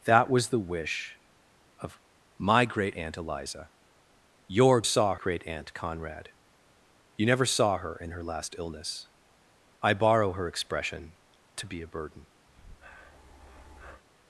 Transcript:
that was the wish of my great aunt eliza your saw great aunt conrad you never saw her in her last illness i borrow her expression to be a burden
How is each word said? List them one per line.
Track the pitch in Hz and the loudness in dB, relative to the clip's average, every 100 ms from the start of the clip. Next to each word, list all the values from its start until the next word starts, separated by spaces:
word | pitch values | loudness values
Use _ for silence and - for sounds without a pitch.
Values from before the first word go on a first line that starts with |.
that | - 113 127 | 6 6 6
was | 127 113 | 2 2
the | 120 | -2
wish | 87 87 76 - - - _ _ _ _ _ _ | -2 -6 -4 -8 -10 -18 _ _ _ _ _ _
of | - - _ _ _ _ | -14 -14 _ _ _ _
my | 95 113 | 4 6
great | 120 107 98 | 4 0 -2
aunt | 90 82 85 | -4 -8 -8
eliza | 80 71 69 80 76 _ _ _ _ _ _ _ - | -8 -8 -8 -12 -16 _ _ _ _ _ _ _ -2
your | 95 131 123 | 6 6 6
saw | - 131 104 90 | 4 2 2 0
great | 95 85 | -2 -4
aunt | - 80 73 | -4 -10 -10
conrad | - 85 80 80 78 - _ _ _ _ _ _ _ _ - | -8 -6 -6 -8 -12 -16 _ _ _ _ _ _ _ _ -2
you | 107 | 2
never | 127 123 | 4 2
saw | - 110 92 | 2 2 2
her | 82 82 | -6 -10
in | 85 | -10
her | 85 | -10
last | 85 80 - - | -8 -8 -8 -8
illness | 85 76 - - - _ _ _ _ _ _ _ | -8 -8 -12 -12 -16 _ _ _ _ _ _ _
i | 107 | 0
borrow | 101 110 113 101 | 4 4 4 2
her | 90 85 | -2 -6
expression | - - 73 - 80 76 _ _ _ _ - | -6 -4 -4 -4 -10 -14 _ _ _ _ -14
to | 95 | -12
be | 87 | -12
a | 80 | -10
burden | 82 76 - 73 _ _ - - - - - - - - - - - - - - - _ _ | -10 -10 -14 -20 _ _ -20 -20 -20 -20 -20 -20 -20 -20 -20 -20 -20 -20 -20 -20 -20 _ _